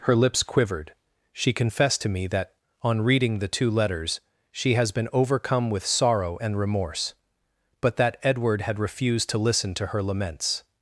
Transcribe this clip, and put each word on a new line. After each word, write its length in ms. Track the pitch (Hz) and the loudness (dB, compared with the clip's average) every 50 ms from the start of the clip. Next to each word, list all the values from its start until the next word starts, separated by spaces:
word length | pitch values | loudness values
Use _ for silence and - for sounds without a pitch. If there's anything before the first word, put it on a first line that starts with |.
Her 140 | - - 123 | 4 4 4
lips 260 | 117 123 127 - - | 6 4 2 2 0
quivered. 520 | - - - 139 120 101 95 80 78 - - _ _ _ _ _ _ _ | -4 2 2 2 2 2 -2 -8 -8 -14 -20 _ _ _ _ _ _ _
She 220 | _ - - 127 120 | _ -2 -2 -2 0
confessed 480 | - 123 113 - - 143 135 - - | 0 -2 -2 2 2 2 2 2 -2
to 60 | - | -2
me 180 | 107 95 92 95 | -2 -2 -2 -4
that, 240 | 92 101 95 92 - _ _ _ _ _ _ | -2 -2 -2 -4 -4 _ _ _ _ _ _
on 200 | - 117 117 110 | -2 0 0 2
reading 380 | 107 123 131 135 127 117 110 101 | 2 4 4 4 4 2 0 -2
the 80 | 101 | -2
two 220 | 95 - - 131 117 | -4 -2 0 0 2
letters, 500 | 107 110 107 101 92 80 80 80 - - _ _ _ _ _ _ | 2 2 0 0 -2 -4 -4 -6 -6 -8 _ _ _ _ _ _
she 240 | - - - 135 117 | -12 -2 0 2 2
has 180 | 120 120 107 | 2 2 0
been 160 | - 120 113 117 | 0 -4 -4 0
overcome 580 | - 131 131 123 139 127 - - 135 127 120 117 | 0 0 2 2 0 -2 0 0 0 0 0 0
with 160 | 107 95 - | -2 -2 -2
sorrow 520 | - - - 135 120 117 104 92 85 87 - | -2 0 2 4 4 4 2 0 -2 -4 -4
and 180 | 117 107 104 | -4 -2 -2
remorse, 580 | 101 101 101 104 101 92 76 - - - - - _ _ _ _ _ _ _ _ _ _ _ _ _ | 0 0 0 0 -2 -2 -4 -6 -8 -8 -8 -10 _ _ _ _ _ _ _ _ _ _ _ _ _
but 140 | - 120 - | 0 0 2
that 220 | - 123 117 - - | 2 0 0 0 0
Edward 400 | - 131 127 123 117 117 107 101 | 0 0 0 2 2 0 0 0
had 160 | 101 113 107 | -2 -4 -2
refused 520 | 101 107 98 - - 127 123 120 113 - - | -2 -4 -4 -4 -2 0 0 0 0 -2 -2
to 80 | - | -2
listen 360 | 110 107 117 113 - - 98 90 | 0 0 2 0 0 -2 -4 -4
to 140 | - 101 | -4 -4
her 160 | 92 - 107 98 | -4 -2 -2 -2
laments. 600 | 98 98 98 101 87 78 - - - - - _ _ _ _ | -2 -2 -2 -4 -4 -6 -6 -4 -4 -4 -6 _ _ _ _